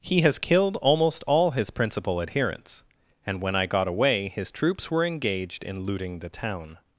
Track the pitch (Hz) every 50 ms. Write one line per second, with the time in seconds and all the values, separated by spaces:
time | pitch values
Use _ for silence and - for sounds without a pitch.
0 | - - 180 180 156 156 127 - - - 175 185 196 196 196 - - 135 151 160
1 | 160 165 - - - - 143 160 180 170 127 131 104 - - - 117 104 - -
2 | 90 101 90 87 87 82 - 139 131 98 - - _ - - - _ _ _ _
3 | _ _ _ _ _ - 98 92 92 95 95 95 95 92 - 95 92 92 90 98
4 | 131 139 123 101 98 98 - - 98 - - - 147 165 190 - - - 160 160
5 | 165 170 170 156 127 107 98 92 92 90 - - - - 98 95 92 98 101 92
6 | 95 90 90 85 85 82 - - - 110 98 87 80 78 80 - _ _ _